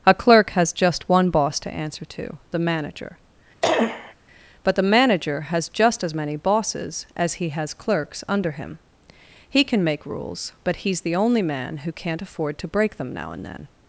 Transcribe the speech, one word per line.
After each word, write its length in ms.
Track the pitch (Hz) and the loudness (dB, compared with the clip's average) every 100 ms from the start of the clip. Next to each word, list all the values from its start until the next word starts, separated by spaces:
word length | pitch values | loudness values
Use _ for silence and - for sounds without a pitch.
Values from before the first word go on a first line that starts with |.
A 80 | - | 6
clerk 380 | 190 - 226 202 | 4 8 8 8
has 220 | 190 165 | 2 0
just 340 | - 180 - - | 2 2 2 2
one 220 | 185 185 | 4 4
boss 300 | 165 139 - | 2 0 -4
to 140 | - | -8
answer 320 | - 156 - | -8 -8 -10
to 320 | 165 - - 151 _ | -14 -10 -10 -12 _
the 80 | 165 | -2
manager. 600 | 165 165 147 - - - _ _ _ _ - - 226 - - - _ - - - | -2 -2 -6 -10 -14 -16 _ _ _ _ 0 2 0 -4 -16 -20 _ -20 -20 -2
But 120 | - | 0
the 80 | 190 | 2
manager 580 | 190 220 262 180 - 147 151 | 4 4 4 2 0 -6 -2
has 200 | 170 160 | -4 -2
just 340 | - 226 - | 2 2 2
as 100 | 170 | -4
many 220 | 156 147 | -4 -4
bosses 720 | 151 190 214 202 - - - - | -4 0 0 0 -6 -8 -10 -12
as 200 | - 175 | -4 -4
he 140 | - 170 | -2 -4
has 240 | 151 151 | -4 -6
clerks 520 | - - 185 147 - - | -6 0 0 -2 -10 -2
under 240 | 202 180 | -2 -2
him. 280 | 147 78 160 _ _ - - - - - | -6 -12 -14 _ _ -20 -20 -20 -20 0
He 140 | 269 | 2
can 220 | 269 226 | 2 2
make 200 | 165 147 | 2 0
rules, 480 | - - - - - _ | -6 -8 -8 -8 -12 _
but 120 | - 175 | -4 -2
he's 240 | 196 180 | -2 -4
the 140 | 170 | -2
only 280 | 175 226 233 | 0 2 2
man 360 | 170 139 123 156 | 2 -2 -6 -6
who 140 | 156 | -8
can't 280 | - 175 160 | -6 -6 -6
afford 380 | 190 - 151 151 | -8 -6 -6 -4
to 80 | 170 | -4
break 300 | 202 214 - | 0 0 -2
them 160 | 127 | -8
now 180 | - 78 | -6 -8
and 140 | 85 | -8
then. 240 | - 78 143 _ | -10 -12 -14 _